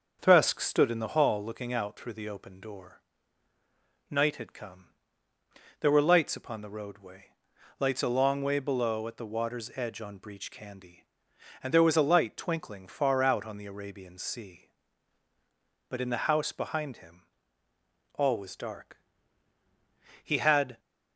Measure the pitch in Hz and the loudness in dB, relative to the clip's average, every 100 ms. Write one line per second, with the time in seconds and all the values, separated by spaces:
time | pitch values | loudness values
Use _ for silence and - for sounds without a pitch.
0 | _ _ - 175 - - - - 131 113 | _ _ 8 8 8 -4 0 4 4 4
1 | 107 156 139 104 104 117 123 123 104 - | 0 2 2 2 -4 -8 -4 -4 -4 -8
2 | 123 107 107 101 110 95 110 98 90 - | -10 -8 -8 -8 -12 -16 -14 -14 -16 -20
3 | _ _ _ _ _ _ _ _ _ _ | _ _ _ _ _ _ _ _ _ _
4 | _ 143 151 - 110 - 101 92 92 _ | _ 2 2 0 -12 -12 -16 -16 -20 _
5 | _ _ _ _ _ - - _ 151 147 | _ _ _ _ _ -20 -20 _ 4 4
6 | 151 175 151 123 - 110 104 107 101 98 | 6 4 4 -8 -8 -10 -8 -8 -8 -10
7 | 95 95 - _ _ _ - _ 135 131 | -16 -18 -20 _ _ _ -20 _ -2 0
8 | 127 123 135 139 139 143 135 131 117 110 | 0 2 2 2 -2 -2 0 0 0 0
9 | 113 113 110 110 117 123 113 131 120 107 | -4 -8 -6 -4 -4 -4 -8 -6 -6 -6
10 | 104 101 104 101 - - 104 98 90 87 | -10 -10 -12 -12 -12 -14 -14 -16 -18 -20
11 | _ _ _ _ - - 135 165 165 156 | _ _ _ _ -20 -10 2 6 6 4
12 | 147 170 113 - - 165 - 98 92 - | 4 4 4 -4 -4 -4 -6 -14 -14 0
13 | 139 135 131 117 110 104 101 101 101 98 | 2 4 2 2 -2 -10 -10 -10 -10 -10
14 | 92 92 - - 101 87 _ _ _ _ | -14 -12 -10 -10 -12 -16 _ _ _ _
15 | _ _ _ _ _ _ _ _ _ 120 | _ _ _ _ _ _ _ _ _ -4
16 | 123 120 - 156 147 - 123 156 151 120 | -2 -2 0 0 -2 -6 -6 -4 -6 -12
17 | 85 87 _ _ _ _ _ _ _ _ | -18 -20 _ _ _ _ _ _ _ _
18 | _ - 143 110 95 - 117 90 - - | _ 0 0 0 -4 -8 -8 -8 -16 -20
19 | _ _ _ _ _ _ _ _ _ _ | _ _ _ _ _ _ _ _ _ _
20 | - - - 143 151 147 131 117 _ _ | -20 -20 -6 0 2 2 0 -8 _ _
21 | _ | _